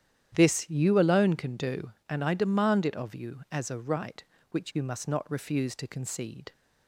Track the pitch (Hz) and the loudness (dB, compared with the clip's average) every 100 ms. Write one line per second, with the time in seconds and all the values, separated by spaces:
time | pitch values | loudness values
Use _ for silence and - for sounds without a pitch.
0 | _ _ _ - 165 - - 151 175 202 | _ _ _ 4 6 4 -4 2 4 6
1 | 165 185 202 160 131 123 135 131 - - | 6 6 4 2 -4 -4 -4 -4 -8 -16
2 | - 147 143 180 196 202 214 208 160 - | -6 -2 -2 0 2 2 4 4 2 -4
3 | 120 127 120 127 - 147 127 123 123 156 | -8 -8 -10 -12 -8 -6 -4 -8 -2 -4
4 | - - _ _ _ 165 - 151 131 123 | -4 -14 _ _ _ -6 -4 -4 -4 -6
5 | - 147 - 143 - 147 131 - 135 131 | -2 -2 -2 -8 -2 -2 -2 -6 -10 -8
6 | 123 - 113 127 135 _ _ _ | -8 -8 -8 -10 -18 _ _ _